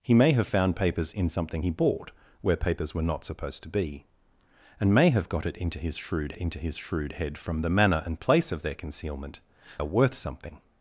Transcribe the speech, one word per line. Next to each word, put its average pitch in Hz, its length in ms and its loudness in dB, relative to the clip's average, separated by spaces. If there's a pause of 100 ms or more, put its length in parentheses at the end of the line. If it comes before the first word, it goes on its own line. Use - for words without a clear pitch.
"He - 120 4
may 127 180 8
have 120 160 4
found 92 280 2
papers 85 380 0
in 92 160 0
something 82 340 -2
he 87 100 0
bought, - 420 0 (280)
where 87 160 2
papers 82 380 -2
were 80 80 -2
not 80 220 -2
supposed - 380 -8
to 82 60 -14
be, 78 360 -4 (760)
and 101 160 4
may 160 140 6
have 110 200 2
got 78 160 -2
it 82 120 -2
into 85 220 -4
his 78 180 -4
shrewd 76 400 -4
into 82 220 -4
his 78 180 -6
shrewd 73 360 -4
head 73 240 -6
from 80 260 -4
the 82 80 -2
manner 92 360 4
and 80 140 -6
place 165 320 2
of 78 100 -4
their 73 140 -4
concealment 71 640 -8 (360)
are 76 80 -4
worth 113 300 2
something." 76 460 -8 (200)